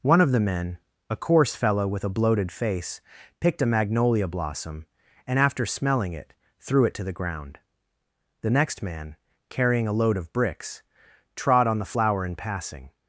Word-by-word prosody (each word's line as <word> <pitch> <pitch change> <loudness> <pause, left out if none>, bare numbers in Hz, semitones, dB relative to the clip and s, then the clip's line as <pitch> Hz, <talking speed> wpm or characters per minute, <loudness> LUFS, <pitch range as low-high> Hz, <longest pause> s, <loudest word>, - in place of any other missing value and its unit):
One 165 +7 +7
of 155 -7 +5
the 125 - +3
men, 90 -4 -2 0.3
a - - 0
coarse 160 -6 +4
fellow 100 -1 +1
with 100 0 -4
a 100 - -1
bloated 110 -2 +1
face, 95 -4 -4 0.4
picked 170 -3 +1
a 135 - +3
magnolia 110 -1 +2
blossom 80 -2 -7 0.4
and, 130 +1 0
after 135 -2 +3
smelling 120 -4 0
it, 75 - -12 0.3
threw 135 -2 +3
it - - -2
to 105 - -6
the 95 0 -5
ground; 80 -6 -7 0.8
the 110 - -2
next 140 +5 +2
man, 80 -6 -8 0.3
carrying 125 -3 +1
a 105 - -2
load 110 -1 +2
of 85 -3 -9
bricks, 120 -10 -3 0.5
trod 125 -2 +4
on 110 -1 +1
the 105 -3 -6
flower 105 -5 +1
in 90 -1 -6
passing. 90 - -7
105 Hz, 175 wpm, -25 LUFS, 90-125 Hz, 0.8 s, One